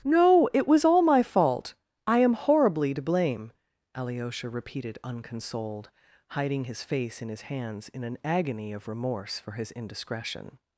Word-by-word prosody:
"No, 340 +4 +7
it 265 +2 +2
was 305 +1 +6
all 335 +2 +7
my 300 -7 +7
fault. 240 - +1 0.3
I 230 +2 +5
am 250 -1 +6
horribly 220 - +3
to 150 - -6
blame," 140 -9 -1 0.4
Alyosha 120 -1 -6
repeated 120 -1 -9
unconsoled, 115 -3 -9 0.4
hiding 140 -2 -3
his 120 -3 -8
face 125 -6 -5
in 115 - -9
his 110 0 -10
hands 115 -7 -8
in 130 -2 -10
an 120 +1 -8
agony 135 -11 -2
of 105 +2 -12
remorse 115 -2 -5
for 105 - -13
his 115 -1 -8
indiscretion. 115 0 -9
125 Hz, 155 wpm, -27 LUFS, 115-180 Hz, 0.4 s, No